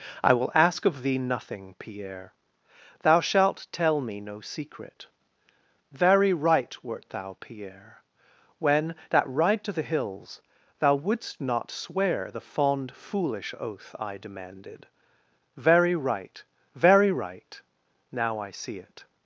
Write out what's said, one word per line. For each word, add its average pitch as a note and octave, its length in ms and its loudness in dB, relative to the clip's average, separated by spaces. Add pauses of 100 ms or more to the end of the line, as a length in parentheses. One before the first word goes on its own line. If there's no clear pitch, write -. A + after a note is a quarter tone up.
(240)
I C3+ 100 6
will B2 200 0
ask E3+ 320 2
of C#3+ 180 0
thee C3 160 0
nothing, A#2+ 580 -6
Pierre; F#2+ 560 -12 (680)
thou D#3+ 180 6
shalt - 500 2
tell D#3+ 300 0
me G#2+ 180 -6
no G#2 220 -10
secret. - 640 -14 (880)
Very F#3+ 420 4
right D3+ 500 2
wert A2+ 260 -8
thou, F#2+ 300 -8
Pierre, G2+ 640 -16 (560)
when, D#3 380 2 (160)
that D#3 160 4
ride E3 380 0
to G#3 60 -4
the D#3+ 120 -4
hills, A#2 580 -6 (380)
thou C#3+ 160 4
wouldst F#3 440 -4
not B2+ 300 -2
swear D3+ 640 -4
the F#2+ 100 -10
fond, C#3 500 -2
foolish C#3 680 -6
oath A2 400 -10
I G2+ 180 -6
demanded. G2 680 -14 (680)
Very F3 400 4
right, B2+ 480 -4 (300)
very G3 380 6
right; F#2 500 -8 (500)
now A#2 280 -2
I G2+ 100 -8
see G2 300 -10
it. - 260 -20 (200)